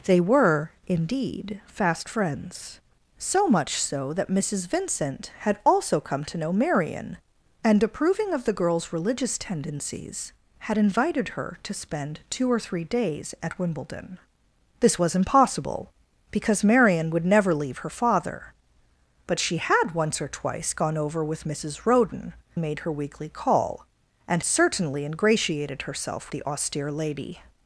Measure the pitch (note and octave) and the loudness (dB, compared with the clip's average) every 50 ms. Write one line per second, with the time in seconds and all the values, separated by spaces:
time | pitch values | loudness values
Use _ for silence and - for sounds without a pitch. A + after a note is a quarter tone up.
0 | _ - F#3 F3+ F3 F#3 B3 C#4+ B3+ F3+ D#3 D3 D#3 - _ _ _ - F#3 E3 | _ 6 6 6 6 6 4 6 6 6 4 2 0 -6 _ _ _ -2 -2 0
1 | E3 D#3+ A#3+ C4+ B3 D3+ - - - G3 G#3 F#3+ _ - - - G#3+ E3+ E3 - | 0 -2 -2 -2 -4 -4 -6 -8 -10 -10 -12 -12 _ -20 -4 0 2 2 2 0
2 | - - - A3+ G3+ E3 C#3 - E2+ - - - - - - - _ _ _ _ | -6 -6 -2 -2 0 0 -2 -4 -8 -12 -14 -14 -16 -16 -18 -20 _ _ _ _
3 | _ _ _ _ - - - F#4 G#4 F4+ A3+ E3 C3 - - - - - D3+ C#3 | _ _ _ _ -6 0 2 2 4 4 4 4 2 0 -4 -4 -4 -4 -4 -4
4 | C3+ C3+ D#3+ F#3+ - - F#3+ G3 F#3+ - G#3 G3 F3 F3+ - F4 G4 F4 - - | -4 -4 -2 -4 -2 0 0 0 0 0 -2 -4 -4 -2 -2 -2 -2 -2 -4 -4
5 | D#3+ C#3 C3+ - - - - - - G#3+ G3+ - _ D4 F4+ G4 - - - D3+ | -4 -4 -4 -8 -12 -16 -16 -4 -2 -2 -2 4 _ 4 4 4 2 0 -2 -2
6 | - - D3 C3+ D3+ - - F3 D#3 D#3+ F3+ G3+ C4 F4 E4+ A3 D#3+ - - - | 0 -2 -4 -4 -4 -6 -6 -4 -2 0 0 2 2 2 2 2 0 0 -6 -10
7 | - - F3 - _ _ _ _ _ _ _ _ - A3+ G#3+ G3+ A3+ A3 - - | -10 -10 -12 -14 _ _ _ _ _ _ _ _ 4 4 6 6 4 2 0 0
8 | D4 F4 G4 - A4 G4+ E4+ C4+ B3 - G3 - F3+ E3+ E3+ E3+ - - - E3 | 2 2 2 2 0 0 -2 0 0 -2 0 2 2 2 2 0 -2 -4 -6 -2
9 | E3 G#3+ C4 B3 C4 - - - - - F#3+ D3+ C#3 - D3 C#3+ - - - - | -2 -2 0 0 -2 -4 -4 -6 -6 -6 -6 -6 -6 -6 -6 -6 -8 -8 -8 -10
10 | - - - - - - _ _ _ _ _ _ - - G#3+ G#3+ G#3 G#3 F#3 A#3 | -12 -12 -12 -12 -12 -12 _ _ _ _ _ _ -4 -2 2 4 4 4 4 2
11 | C4 E4+ - C#4 F#3+ - - - D3 - E3 - - - G3+ - - _ - D3+ | 2 2 0 -2 -4 -4 -6 -8 -8 -8 -10 -14 -10 -10 -10 -10 -8 _ -6 -6
12 | C#3 D3 D#3 - - _ - - B3+ B3+ B3 A3 - - G3 E3+ E3 - - A#3+ | -6 -6 -8 -12 -10 _ -4 -2 2 2 2 0 0 -4 -6 -6 -4 -2 -2 0
13 | A#3 F3 D3 - - - - _ - E3 - - F3+ F3 D#3 D3 B2+ - - - | 0 0 -2 -4 -8 -12 -12 _ -8 -8 -4 -2 -2 -2 -2 -4 -8 -10 -10 -12
14 | - - F#3 - _ _ _ _ _ _ _ _ _ _ _ _ - A3 - - | -12 -14 -18 -18 _ _ _ _ _ _ _ _ _ _ _ _ 4 4 6 4
15 | F3 E3 - F#3 F#3+ - - C4+ B3+ - - - C3+ B1 - - - - _ _ | 0 2 2 0 0 6 6 6 6 6 2 -6 -6 -6 -8 -8 -10 -12 _ _
16 | _ _ _ _ _ _ - G#3 - - G#3 - - G3+ A#3 C4 B3+ G#3+ F3 D#3+ | _ _ _ _ _ _ -6 -2 0 0 2 4 6 6 8 8 8 6 6 4
17 | D#3+ D#3+ D#3+ E3+ E3 F3+ G3+ G#3+ F#3+ G3 E3 D3 D3 C3+ A#2+ - - D#3 - - | 0 0 0 0 4 6 6 6 6 4 0 0 -2 -4 -6 -8 -8 -10 -4 0
18 | A#3+ A#3+ G#3+ F3 - - - - - - _ _ _ _ _ _ _ _ _ _ | 2 2 2 2 0 -2 -10 -10 -14 -20 _ _ _ _ _ _ _ _ _ _
19 | _ _ _ _ _ - F3 - - - F3 D#3+ - - G4 A#4+ A#4 G#3 D#3 E3 | _ _ _ _ _ -4 -2 -2 -2 -2 -2 -4 2 2 2 2 2 0 0 -2
20 | D#3 D#3 - - D3+ - - - - C3+ A#2 - E3 - - - E3+ D#3 D#3 D#3 | -2 0 -2 -4 -6 -8 -8 -6 -6 -6 -6 -4 -6 -6 -2 0 0 0 0 -2
21 | D3+ D3 E3 E3 D#3 D3+ D#3+ - - D#3+ D3 - - D3+ D3 - - G#3+ B3 B3+ | -2 -2 -2 -2 -2 -2 -4 -6 -6 -8 -8 -6 -8 -10 -10 -4 2 4 4 4
22 | A3+ D#3 - C3 - - - - _ _ _ F3 E3 D3+ D3+ - - F3 D3+ C#3+ | 4 2 -2 -10 -10 -12 -14 -16 _ _ _ -4 -4 -4 -6 -4 -4 -4 -4 -4
23 | D3 C#3+ - - D3 D#3 - - - C4+ G#3+ C3 - - - - - _ _ _ | -6 -6 -8 -12 -12 -12 -12 -4 0 2 4 4 2 0 -6 -12 -16 _ _ _
24 | _ _ _ _ _ - F3 E3+ - - - - E4+ F4 - - F3+ C#3+ C3+ D3 | _ _ _ _ _ -2 -2 0 0 0 2 4 4 2 2 -2 -2 -2 -2 -4
25 | C#3+ D3 D#3 D#3+ G#3 G#3+ A3+ G#3+ - - D#3+ D3 D3 C#3+ C#3 - - - C#3 - | -6 -6 -4 2 4 4 4 4 2 -2 -2 -4 -4 -6 -8 -8 -8 -8 -8 -6
26 | - - - - - - - C#3+ - C#3 D3 - - - - D3 C#3+ D3 C#3+ D3+ | -6 -6 -6 -8 -8 -8 -8 -6 -4 -6 -4 -4 -6 -4 -4 -4 -4 -4 -4 -2
27 | D#3 D3+ D3 D3 B2 - E3+ - - - _ _ _ | -4 -4 -4 -6 -8 -10 -12 -14 -18 -20 _ _ _